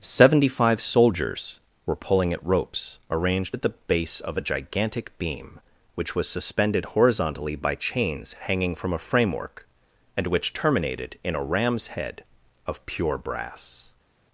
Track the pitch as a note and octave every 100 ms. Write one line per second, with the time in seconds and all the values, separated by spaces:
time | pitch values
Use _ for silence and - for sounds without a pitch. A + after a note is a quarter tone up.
0 | - - B2+ D3+ C#3 - A#2 A2+ - B2
1 | A#2+ E2+ B1 G1+ - - _ _ - D#2
2 | - F#2+ F2 E2+ E2 F#2 C2 - - -
3 | _ E2 F2+ F#2+ F#2 A#2+ A2+ - - E2+
4 | E2 - - D#2+ D2 C#2 - F#2+ G#2+ -
5 | - _ E2+ E2 D2 D#2 _ _ _ -
6 | E2 F2+ E2 - - - G#2+ G2+ - G#2+
7 | B2 G#2+ D#2+ D2 D2+ D2 D2 D2 - -
8 | G2 C#2+ - - - F#2+ F2+ F2 - E2+
9 | - B2 A2 B1 - - - _ _ _
10 | _ - F2+ F2 - - D#3 B2 D2 B1+
11 | B1 - F#2 D#2 C#2 F#2 A#2+ A#2 - -
12 | B1+ - - _ _ _ - D#2 - -
13 | E2 C#2 C2 A#1+ A#1 - - - - _
14 | _ _ _